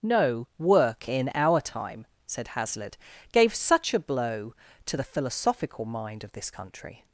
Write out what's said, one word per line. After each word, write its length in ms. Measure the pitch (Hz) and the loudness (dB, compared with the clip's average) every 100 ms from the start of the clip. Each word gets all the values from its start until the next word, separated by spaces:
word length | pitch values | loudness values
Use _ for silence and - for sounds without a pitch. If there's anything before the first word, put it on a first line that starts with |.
No 440 | 214 233 143 117 120 - | 2 4 4 0 -8 -4
work 540 | 165 196 120 113 - | 4 6 6 0 -4
in 200 | 131 131 | -2 0
our 260 | 147 151 165 | 2 4 4
time," 460 | - 113 107 - 120 _ | 0 -8 -8 -10 -18 _
said 300 | - - 113 | -12 -10 -6
Hazlitt," 420 | 123 113 110 104 - - - - | -6 -6 -6 -10 -14 -20 -20 0
gave 200 | 233 226 | 4 4
such 400 | - - 330 - | 2 2 2 4
a 60 | 220 | -2
blow 560 | 151 131 117 110 107 - - _ - | 0 -2 0 -4 -8 -14 -20 _ -6
to 100 | 147 | -6
the 80 | |
philosophical 840 | 131 - 131 - 233 247 151 - 113 | -4 -4 -4 0 0 0 -6 -6 -8
mind 380 | 113 110 107 | -6 -8 -10
of 100 | 101 | -12
this 180 | 104 - | -12 -12
country." 540 | - 95 - - - _ | -12 -14 -14 -16 -18 _